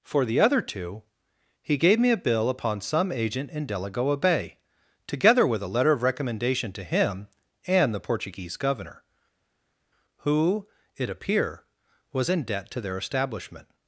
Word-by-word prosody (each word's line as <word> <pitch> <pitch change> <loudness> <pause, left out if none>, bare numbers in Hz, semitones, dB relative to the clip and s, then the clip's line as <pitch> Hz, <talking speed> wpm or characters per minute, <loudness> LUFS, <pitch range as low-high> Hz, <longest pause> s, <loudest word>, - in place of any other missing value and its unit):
For 140 -3 0
the 115 +2 0
other 250 +4 +5
two 95 - -8 0.6
he 145 - 0
gave 185 +9 +6
me 245 0 +5
a 235 - +3
bill 115 -7 +1
upon 115 -5 -3
some 155 - 0
agent 130 +2 -3
in 150 -1 -5
Delagoa 115 +6 -2
Bay, 175 +1 +1 0.5
together - - +6
with - - 0
a - - -5
letter 130 +6 +3
of 125 -5 +1
recommendation 125 -4 -1
to 95 - -9
him 100 +2 0 0.4
and 180 -10 +4
the 100 - -3
Portuguese 95 -7 -5
governor, 135 -7 -4 1.1
who, 165 +8 +1 0.3
it - - -3
appear, - - -2 0.5
was 130 +4 -1
in 180 -5 +1
debt 100 -4 -5
to 125 - -6
their 95 -4 -5
establishment. 115 +1 -4
130 Hz, 155 wpm, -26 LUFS, 105-150 Hz, 1.1 s, gave